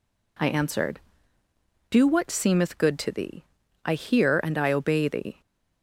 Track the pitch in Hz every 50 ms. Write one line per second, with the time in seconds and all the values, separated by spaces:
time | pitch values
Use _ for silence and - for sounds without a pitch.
0 | _ _ _ _ _ _ _ - 156 147 - 151 147 147 - - 80 71 - -
1 | _ _ _ _ _ _ _ _ _ _ _ _ _ _ _ _ _ _ - 233
2 | 269 285 302 339 359 - - - - 196 185 180 175 - - _ 165 151 147 -
3 | - - - - - - - - _ _ _ _ _ _ _ _ _ - 160 151
4 | - - 247 247 170 139 139 160 - 160 156 151 147 139 139 143 139 156 156 156
5 | 151 147 - - - - - _ _ _ _ _ _ _ _ _